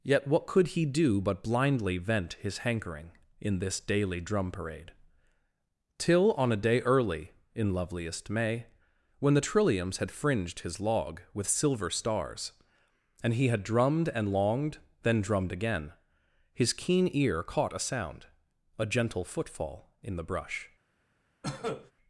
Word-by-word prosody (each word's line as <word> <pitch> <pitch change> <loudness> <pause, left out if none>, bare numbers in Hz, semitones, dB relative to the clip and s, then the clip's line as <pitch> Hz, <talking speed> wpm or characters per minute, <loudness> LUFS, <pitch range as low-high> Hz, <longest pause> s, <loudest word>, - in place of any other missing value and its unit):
Yet 140 +1 +3
what 165 +4 +3
could 185 -3 +5
he 165 -1 0
do 140 -8 +3
but 100 -1 -1
blindly 120 -5 +2
vent 90 -1 -1
his 100 -1 -6
hankering 85 - -4 0.3
in 100 -3 -2
this 95 -1 -2
daily 100 -3 -1
drum 90 +1 -2
parade, 80 -2 -10 1.0
till 180 +6 +6
on 130 -3 +2
a 110 - +2
day 115 +4 +3
early 120 - +2 0.2
in 105 -4 0
loveliest 85 -2 -5
May, 115 +2 -1 0.5
when 145 +1 +5
the 145 - +4
trilliums 95 - +3
had 100 - -3
fringed 95 - -1
his 85 0 -7
log 100 -5 -1
with 100 -1 -5
silver 130 +4 +2
stars, - - -2 0.7
and 115 0 +1
he 130 +1 +3
had 115 -4 +1
drummed 130 +10 +3
and 110 -7 -1
longed, 110 +10 +1 0.2
then 115 -1 +4
drummed 100 -3 0
again, 90 -6 -3 0.6
his 120 -1 +3
keen 180 0 +3
ear 140 -1 +1
caught - - -2
a - - -5
sound, - - -4 0.5
a 110 - 0
gentle 110 -4 0
footfall - - -7
in 95 - -8
the 85 - -6
brush. - - -6
110 Hz, 145 wpm, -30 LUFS, 90-130 Hz, 1.0 s, till